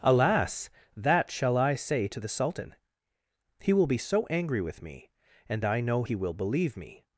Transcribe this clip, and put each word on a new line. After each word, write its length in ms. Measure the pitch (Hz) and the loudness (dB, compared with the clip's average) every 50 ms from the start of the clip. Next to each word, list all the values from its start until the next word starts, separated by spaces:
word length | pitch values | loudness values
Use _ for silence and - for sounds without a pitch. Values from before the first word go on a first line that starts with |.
| - | 6
"Alas! 640 | 131 131 123 131 170 220 175 95 - - - - - _ - _ _ _ | 6 6 6 6 4 4 2 0 -2 -4 -10 -12 -14 _ -20 _ _ _
that 340 | 107 101 139 170 175 - - | -4 0 2 2 2 2 -2
shall 280 | - - 143 123 123 | -4 -2 0 2 2
I 180 | 123 131 139 143 | 2 2 0 0
say 320 | 127 - - 151 127 101 | -4 -4 -2 -2 -2 -2
to 120 | 101 - - | -2 -4 -8
the 80 | 101 | -8
Sultan? 480 | 107 - - 123 151 185 - - - - _ _ _ _ _ _ _ _ _ _ _ _ _ _ _ _ _ | -8 -4 -4 -4 -4 -4 -6 -12 -12 -16 _ _ _ _ _ _ _ _ _ _ _ _ _ _ _ _ _
He 140 | - 190 196 | 0 2 4
will 140 | 196 175 | 4 4
be 100 | 139 131 | 4 2
so 280 | 117 - - 202 208 226 | 0 0 0 0 0 0
angry 340 | - 160 170 175 160 135 107 | 0 -2 -2 -2 0 -2 -2
with 200 | 87 80 - - | -2 -4 -6 -10
me, 300 | - 80 69 65 - _ _ _ _ _ _ _ _ | -14 -14 -14 -16 -20 _ _ _ _ _ _ _ _
and 160 | - 110 110 107 | -6 -4 -2 0
I 180 | 104 107 120 | 0 0 0
know 220 | 120 120 120 123 | 0 2 0 0
he 140 | 120 120 117 | 0 0 -2
will 180 | 95 92 87 | -2 -2 -4
believe 440 | 82 92 95 98 120 160 185 143 - | -2 -2 -2 -2 0 0 0 -2 -4
me!" 280 | 95 78 - - - _ _ _ | -8 -14 -14 -16 -20 _ _ _